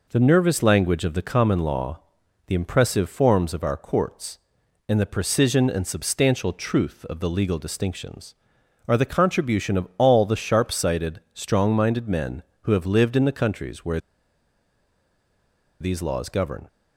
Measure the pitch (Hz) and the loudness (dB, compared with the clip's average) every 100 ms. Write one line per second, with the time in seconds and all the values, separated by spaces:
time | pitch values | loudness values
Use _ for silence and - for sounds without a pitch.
0 | _ 120 127 175 175 151 113 104 90 85 | _ 2 4 6 2 2 4 4 4 0
1 | 92 80 - 127 110 92 78 67 64 80 | -2 -4 -2 2 2 2 0 -2 -4 -10
2 | _ _ _ _ _ 90 87 131 120 110 | _ _ _ _ _ -4 0 2 2 0
3 | 87 - 131 101 85 82 80 69 - 120 | -2 2 4 4 2 -4 -4 -6 -2 -2
4 | 80 - - - _ _ _ _ - 107 | -2 -8 -16 -16 _ _ _ _ -2 0
5 | 98 - 90 - 135 131 127 95 92 85 | 0 -2 -2 0 2 2 0 -2 -6 -8
6 | - - 135 123 92 - - 147 82 - | -8 0 0 2 -4 -6 -2 -2 -2 -6
7 | - 82 87 87 95 82 82 - 98 - | -14 -6 -4 -2 -2 -4 -6 -6 -6 -6
8 | - - - _ _ _ _ _ - 117 | -14 -16 -20 _ _ _ _ _ -2 0
9 | 131 - 180 - 135 104 - 95 90 - | 0 2 2 0 0 -2 0 -2 -2 0
10 | 131 120 104 110 - 110 - - 90 85 | 4 4 4 -2 0 0 0 -2 -2 -2
11 | 82 80 _ - - 101 104 110 110 117 | -4 -8 _ -18 -2 2 2 2 0 -2
12 | 113 85 65 69 - _ - 101 92 104 | -2 -4 -4 -8 -14 _ -2 0 2 2
13 | 117 131 139 135 117 - 64 - 85 82 | 2 2 0 0 -4 -4 -10 -10 -6 -6
14 | _ _ _ _ _ _ _ _ _ _ | _ _ _ _ _ _ _ _ _ _
15 | _ _ _ _ _ _ _ _ 92 87 | _ _ _ _ _ _ _ _ -4 -4
16 | 82 64 64 98 90 - - _ _ | -2 -4 -4 -4 -4 -6 -14 _ _